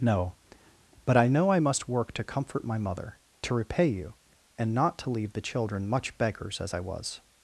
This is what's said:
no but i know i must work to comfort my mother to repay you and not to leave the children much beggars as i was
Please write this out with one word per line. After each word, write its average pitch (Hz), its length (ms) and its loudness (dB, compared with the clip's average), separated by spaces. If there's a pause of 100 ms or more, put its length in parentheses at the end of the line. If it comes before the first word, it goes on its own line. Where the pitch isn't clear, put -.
no 95 320 2 (720)
but 127 100 4
i 120 120 8
know 156 240 4
i 185 80 6
must 143 280 0
work 123 260 -2
to 117 100 -4
comfort - 420 -4
my 113 120 -2
mother 98 420 -4 (240)
to - 100 -4
repay 123 340 2
you 95 280 -4 (420)
and 113 160 0
not 143 260 2
to - 100 -6
leave 110 240 -4
the 107 80 -4
children 104 460 -4
much 123 300 -2
beggars 101 420 -2
as 90 160 -4
i 87 60 -4
was 90 400 -8 (240)